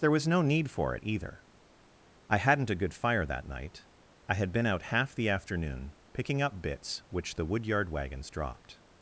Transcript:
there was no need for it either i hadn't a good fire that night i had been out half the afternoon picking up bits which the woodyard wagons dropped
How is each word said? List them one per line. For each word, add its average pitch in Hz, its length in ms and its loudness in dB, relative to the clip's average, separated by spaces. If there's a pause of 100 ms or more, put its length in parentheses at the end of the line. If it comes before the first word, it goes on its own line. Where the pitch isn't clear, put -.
there 151 100 6
was 151 160 4
no 175 140 6
need 151 300 4
for 64 240 0
it 57 80 -6
either - 420 -4 (840)
i 107 80 4
hadn't 131 320 4
a 101 60 2
good 87 180 -2
fire 117 320 0
that 64 220 -6
night 65 400 -10 (420)
i 98 60 2
had 92 160 0
been 117 160 2
out 92 160 0
half 123 320 0
the 113 120 0
afternoon 78 680 -2 (200)
picking - 260 -2
up 117 220 -2
bits - 480 -6
which 90 240 -4
the 82 120 -2
woodyard 104 440 0
wagons 69 400 -6
dropped - 500 -8 (220)